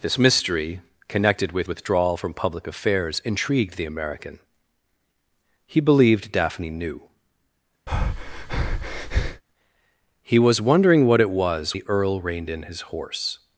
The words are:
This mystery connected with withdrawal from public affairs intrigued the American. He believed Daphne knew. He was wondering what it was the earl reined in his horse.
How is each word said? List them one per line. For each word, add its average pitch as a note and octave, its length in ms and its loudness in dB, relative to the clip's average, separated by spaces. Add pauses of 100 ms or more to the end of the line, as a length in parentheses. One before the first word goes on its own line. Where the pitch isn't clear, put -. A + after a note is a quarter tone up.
This - 160 -4
mystery F2+ 640 0 (260)
connected G2+ 440 0
with F2+ 180 -2
withdrawal F2+ 520 0
from E2+ 160 -6
public E2+ 340 -6
affairs F2 560 -2
intrigued A2 540 -2
the E2+ 80 -4
American. D2+ 540 -10 (1300)
He - 140 2
believed C3+ 540 6
Daphne E2+ 360 -2
knew. D#2+ 340 -8 (3250)
He - 160 2
was A#2 240 4
wondering D#3+ 440 6
what A#2 140 6
it G#2 100 4
was F2 460 -2
the G2 160 -8
earl G2 320 0
reined E2+ 300 -6
in D#2+ 140 -8
his E2+ 180 -14
horse. - 580 -10 (180)